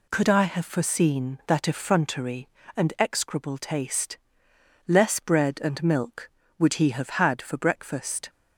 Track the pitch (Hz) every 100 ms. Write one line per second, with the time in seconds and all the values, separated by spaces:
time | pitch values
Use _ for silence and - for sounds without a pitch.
0 | _ - 208 202 190 175 - - - -
1 | 165 139 127 135 - 156 - - - 185
2 | 151 - 127 123 131 _ - - 165 -
3 | 220 - - 151 143 135 - 151 131 -
4 | - - _ _ _ _ _ _ - 175
5 | 220 - - 165 143 143 156 143 165 147
6 | 123 - - _ _ _ 160 - 151 120
7 | 131 - 175 127 - 147 165 - - 135
8 | - - - _ _